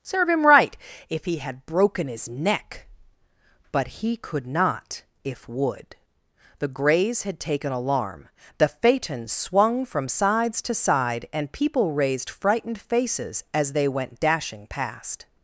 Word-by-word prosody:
Serve 365 Hz, -2 st, +1 dB
him 325 Hz, -3 st, +3 dB
right 295 Hz, -1 st, +9 dB, 0.3 s
if 160 Hz, +1 st, -5 dB
he 175 Hz, -2 st, -2 dB
had 130 Hz, -2 st, -9 dB
broken 185 Hz, -1 st, +1 dB
his 115 Hz, -3 st, -6 dB
neck! 150 Hz, -, -3 dB, 0.8 s
But -, -, 0 dB
he 230 Hz, +1 st, -4 dB
could 145 Hz, -, -7 dB
not 175 Hz, +8 st, -1 dB, 0.2 s
if 135 Hz, -3 st, -9 dB
would. 125 Hz, +2 st, -4 dB, 0.6 s
The 145 Hz, -, -2 dB
greys 155 Hz, -, +2 dB
had 195 Hz, -5 st, -7 dB
taken 145 Hz, -3 st, -3 dB
alarm. 125 Hz, -, -3 dB, 0.3 s
The 155 Hz, -, +5 dB
phaeton 235 Hz, -, +1 dB
swung 215 Hz, -, +3 dB
from 145 Hz, -, -4 dB
sides 220 Hz, -, +2 dB
to 235 Hz, -, -3 dB
side, 120 Hz, -, +2 dB
and 150 Hz, -2 st, -4 dB
people 285 Hz, -, 0 dB
raised 135 Hz, -3 st, -1 dB
frightened 225 Hz, +2 st, -1 dB
faces 240 Hz, +2 st, -1 dB
as 150 Hz, -2 st, +1 dB
they 145 Hz, -1 st, +1 dB
went 130 Hz, -3 st, -5 dB
dashing 155 Hz, -10 st, 0 dB
past. 90 Hz, -, -6 dB
155 Hz, 145 wpm, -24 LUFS, 130-220 Hz, 0.8 s, right